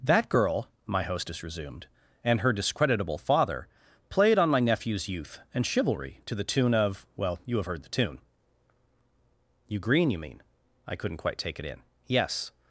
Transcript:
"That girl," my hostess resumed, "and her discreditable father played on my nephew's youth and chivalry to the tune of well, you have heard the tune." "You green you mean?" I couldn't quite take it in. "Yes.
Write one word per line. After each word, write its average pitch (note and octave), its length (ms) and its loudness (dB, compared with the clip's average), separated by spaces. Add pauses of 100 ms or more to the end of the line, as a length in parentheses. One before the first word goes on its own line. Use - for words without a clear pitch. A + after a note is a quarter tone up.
"That G3 260 2
girl," G2+ 400 2 (160)
my F#2+ 180 -2
hostess E2+ 400 -6
resumed, D#2+ 440 -10 (360)
"and A#2 180 2
her B2 120 2
discreditable G2+ 640 0
father C3 500 0 (420)
played G#3 300 4
on E3 100 4
my C#3 100 4
nephew's A2+ 480 0
youth F2 320 -6 (140)
and B2+ 120 0
chivalry G#2+ 600 -2
to B2 100 -6
the G2+ 80 -4
tune B2 300 2
of G#2 320 2 (100)
well, F2+ 300 -2
you A#2+ 120 -2
have F#2+ 80 0
heard F2 180 -6
the - 60 -20
tune." D#2+ 300 -2 (1500)
"You G#2 120 -4
green C#3 320 2
you F#2 60 -2
mean?" D2+ 240 -12 (460)
I - 80 -6
couldn't E2 220 -6
quite - 200 -4
take D#2+ 220 -6
it D#2 60 -8
in. C#2 160 -10 (260)
"Yes. - 440 -2 (180)